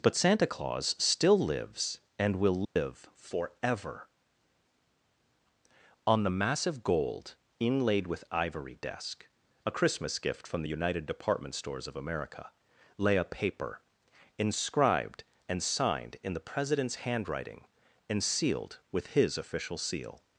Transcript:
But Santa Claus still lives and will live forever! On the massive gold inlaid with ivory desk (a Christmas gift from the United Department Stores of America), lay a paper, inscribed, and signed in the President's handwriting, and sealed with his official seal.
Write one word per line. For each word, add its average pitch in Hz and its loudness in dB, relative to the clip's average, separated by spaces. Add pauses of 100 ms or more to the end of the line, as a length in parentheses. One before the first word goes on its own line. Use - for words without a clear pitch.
But - 6
Santa - 4
Claus - -4
still - 6
lives 73 -2 (180)
and 101 2
will 95 4
live 80 -4
forever! 95 -4 (2000)
On 110 6
the 98 2
massive 117 -2
gold 69 0 (240)
inlaid 117 2
with 82 -4
ivory 78 -4
desk - -10 (360)
(a - 0
Christmas - 0
gift - -4
from 85 -4
the 76 -4
United 82 -2
Department - -2
Stores 67 -8
of 69 -10
America), 76 -6 (480)
lay 101 4
a 87 4
paper, - -4 (560)
inscribed, 104 2 (240)
and 90 -2
signed 69 -2
in 95 -2
the - -4
President's 139 -2
handwriting, 82 -4 (420)
and 104 2
sealed 67 -2 (140)
with 90 0
his 110 4
official - -6
seal. - -6 (160)